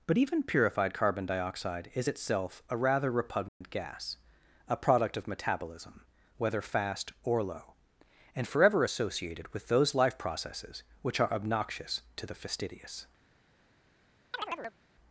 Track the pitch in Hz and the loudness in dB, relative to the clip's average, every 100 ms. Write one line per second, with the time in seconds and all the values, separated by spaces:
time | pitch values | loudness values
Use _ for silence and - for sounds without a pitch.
0 | - 180 269 330 - 147 107 - 98 - | 4 4 4 2 2 4 4 4 0 4
1 | 104 95 92 92 90 - 98 87 98 131 | 2 2 -2 0 -2 -4 -4 -4 -4 -2
2 | 127 - - 104 92 - - 117 131 135 | -2 -4 -2 0 -2 -8 -8 0 2 2
3 | 135 120 117 107 95 _ 90 101 78 - | 2 -2 -2 -4 -4 _ -8 -6 -6 -10
4 | - - - _ _ _ - 120 - 123 | -12 -12 -18 _ _ _ -6 0 4 4
5 | 110 113 101 98 - 92 82 82 - - | 4 -2 -6 -4 -2 -2 -4 -12 -16 -20
6 | _ _ _ - 110 104 - 110 101 95 | _ _ _ -2 0 0 0 0 0 -4
7 | - - - 120 98 80 - _ _ _ | -8 -6 0 2 0 -6 -14 _ _ _
8 | _ _ - - 120 139 196 202 117 - | _ _ -12 -8 -2 6 6 6 2 2
9 | 107 - 87 82 - 104 - 120 143 135 | -2 -2 -8 -8 -8 -10 2 4 4 4
10 | 127 - - 80 - - - - - - | 2 2 -6 -6 -8 -10 -12 -16 -18 -6
11 | 127 - 117 107 107 110 104 - - - | -4 2 2 2 0 -2 -2 -8 -8 -8
12 | - - 101 - - - 101 - - - | -8 -12 -10 -10 -8 -6 -6 -8 -14 -14
13 | - _ _ _ _ _ _ _ _ _ | -14 _ _ _ _ _ _ _ _ _
14 | _ _ _ 480 427 330 226 _ _ _ | _ _ _ -8 -6 -6 -8 _ _ _
15 | _ | _